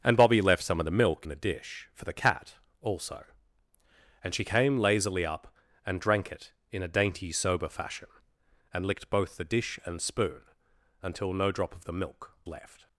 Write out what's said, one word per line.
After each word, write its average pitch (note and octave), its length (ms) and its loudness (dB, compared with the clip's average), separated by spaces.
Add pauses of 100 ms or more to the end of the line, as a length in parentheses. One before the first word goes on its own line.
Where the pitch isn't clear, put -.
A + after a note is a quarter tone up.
And A#2 140 4
Bobby A#2 240 8
left F#2+ 220 4
some E2+ 160 0
of D#2+ 60 0
the D#2 60 -2
milk F#2+ 360 2
the D2 80 -8
dish - 580 -8
for - 120 -16
the G2 80 -6
cat, - 400 0 (280)
also, - 440 -8 (960)
and F2+ 100 -6
she - 120 -4
came B2+ 340 2
lazily G2+ 460 2
up - 280 -8 (320)
and F#2 140 -2
drank G#2+ 320 0
it - 220 -16 (180)
in F#2+ 100 -6
a F2+ 60 -4
dainty, F#2 460 0
sober F2+ 340 0
fashion, - 400 -10 (640)
and F2+ 140 -4
licked - 240 -4
both G2+ 280 -2
the F2 80 -8
dish A2+ 400 -2
and E2+ 160 -8
spoon D#2 420 -4 (580)
until F#2 320 -6
no F#2+ 180 0
drop F#2 240 -6
of F2 100 -20
the E2+ 80 -8
milk - 420 -8 (120)
left. - 380 -16 (140)